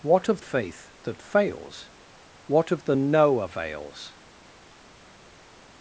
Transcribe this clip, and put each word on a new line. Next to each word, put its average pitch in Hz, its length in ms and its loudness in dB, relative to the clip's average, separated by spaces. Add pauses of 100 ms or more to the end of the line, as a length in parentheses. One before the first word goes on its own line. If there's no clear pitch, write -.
What 175 280 4
of 202 120 0
faith - 520 -6 (100)
that - 200 -8
fails? - 680 -2 (540)
What 156 260 2
of 160 140 -2
the 143 100 0
no 143 480 4
avails 78 760 -10 (1600)